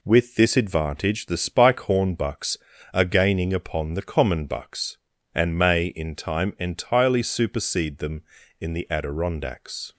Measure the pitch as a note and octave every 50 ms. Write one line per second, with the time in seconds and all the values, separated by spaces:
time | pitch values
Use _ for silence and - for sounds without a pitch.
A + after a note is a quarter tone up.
0 | _ A2 A2 B2 A#2+ - - - A2+ A2 - C#3 A2+ F#2+ E2+ D#2+ D#2 D2 D2 -
1 | - G2 G#2+ G#2+ - - F2 - - - _ B2+ A#2+ B2+ B2+ - - - G2 F#2+
2 | F#2+ F#2+ E2+ - D2 C#2+ C#2+ _ - - - - _ _ - - - - - F#2
3 | F#2 F2 F#2+ F#2+ F#2+ G2+ G2 F#2 F2+ F#2 F#2+ F2+ _ - - D#2+ D#2 D#2 E2 F#2
4 | - - - E3 C3+ G#2 F2 D#2+ D2+ C#2 B1+ A#1 - _ - - - - - _
5 | _ _ _ _ _ _ _ - E2+ E2+ E2 E2+ F2+ F2+ F2 E2+ F2 F2+ - -
6 | D#2+ D#2+ D2 - - - D#2+ D#2+ F#2 G2+ - - F2+ F2 E2+ - - - A#2+ A#2+
7 | B2+ C3 B2+ B2 A2+ - - - A#2 G#2+ - A2+ - - - F#2 D#2+ D#2 C#2+ -
8 | D#2 D2+ D#2 D#2+ _ _ - - - _ _ _ - E2 E2 E2+ - _ D#2+ D2+
9 | D2 C#2+ D2 D#2 E2+ F2 E2+ D#2 C#2 B1+ B1+ - _ - - - - - _